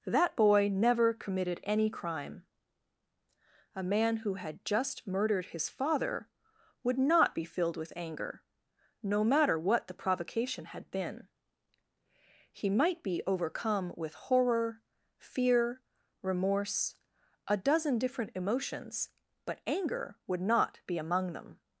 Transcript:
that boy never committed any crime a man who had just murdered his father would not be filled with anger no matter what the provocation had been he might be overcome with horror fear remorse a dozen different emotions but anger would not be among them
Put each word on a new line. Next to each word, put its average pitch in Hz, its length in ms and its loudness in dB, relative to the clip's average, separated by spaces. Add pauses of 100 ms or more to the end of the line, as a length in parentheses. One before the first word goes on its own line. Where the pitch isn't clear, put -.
that 262 300 2
boy 208 320 6
never 226 460 4
committed 185 500 -2
any 214 260 2
crime 160 560 -6 (1300)
a 190 80 -4
man 220 340 2
who 220 180 -2
had 180 300 -10
just - 400 -2
murdered 196 420 0
his - 220 -6
father 262 580 -2 (560)
would 247 140 2
not 294 380 4
be 165 100 -2
filled 170 320 -2
with 160 180 -8
anger 160 460 -8 (600)
no 208 200 0
matter 247 360 2
what 185 280 0
the 185 60 -10
provocation 185 720 -4
had 165 240 -14
been 175 380 -6 (1200)
he - 180 -2
might 269 340 2
be 175 240 -2
overcome 185 680 -2
with 160 200 -6
horror 233 680 2 (360)
fear 247 640 0 (420)
remorse 190 720 -2 (520)
a 208 100 2
dozen 285 400 2
different 247 380 -2
emotions 190 720 -4 (360)
but - 220 -6
anger 233 480 -2 (120)
would 180 140 -2
not 202 440 2
be 175 120 -2
among 170 360 -2
them - 280 -12 (200)